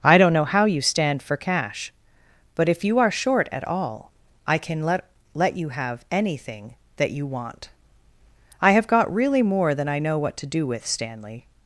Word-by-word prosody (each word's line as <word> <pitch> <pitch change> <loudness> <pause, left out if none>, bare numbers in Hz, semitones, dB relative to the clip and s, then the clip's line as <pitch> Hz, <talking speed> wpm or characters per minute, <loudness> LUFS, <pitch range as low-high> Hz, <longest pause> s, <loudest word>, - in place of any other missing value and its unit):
I 155 +3 +10
don't 180 -3 +7
know 155 -2 +3
how 200 +6 +4
you 180 -10 +1
stand 145 -1 +2
for 145 - -3
cash 180 +3 -4 0.6
but, 165 0 +1
if 170 +1 +1
you 220 +5 +2
are 235 -3 +5
short 260 +5 0
at - - -7
all, 170 -11 -6 0.3
I 155 - +3
can 155 0 -6
let 180 +3 -1 0.3
let 180 +5 0
you 170 -4 -6
have 125 -3 -7
anything 130 - -4 0.2
that - - 0
you 145 +3 -6
want." 125 - -10 0.9
"I 195 +1 +7
have 220 +1 +4
got 230 -6 +3
really 260 +4 +2
more 190 -8 +1
than 145 0 -4
I 145 0 -1
know 155 0 -1
what 145 - -4
to 145 - -9
do 155 +1 -2
with, 120 -3 -6
Stanley. 115 +1 -6
155 Hz, 195 wpm, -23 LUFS, 140-190 Hz, 0.9 s, I